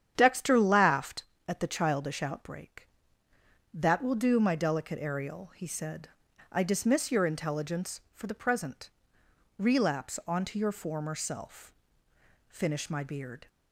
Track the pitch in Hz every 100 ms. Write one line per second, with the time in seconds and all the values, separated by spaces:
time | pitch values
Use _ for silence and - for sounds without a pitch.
0 | _ - 254 - - 247 196 202 185 139
1 | - - - _ - 175 170 - 160 139
2 | 139 - 139 156 - 147 - - _ _
3 | _ _ _ _ _ _ _ 165 160 170
4 | 254 240 247 240 208 160 160 160 - 160
5 | 147 143 139 165 185 - 175 - 156 156
6 | - _ _ _ - - 180 196 226 294
7 | - 233 175 156 156 151 151 170 185 -
8 | _ - 202 214 - 247 143 - - _
9 | _ _ _ _ _ - 214 262 190 139
10 | - - - 175 190 208 214 202 165 156
11 | 151 156 - 147 - - - _ _ _
12 | _ _ _ _ _ - 175 147 - 151
13 | 143 143 131 120 - _ _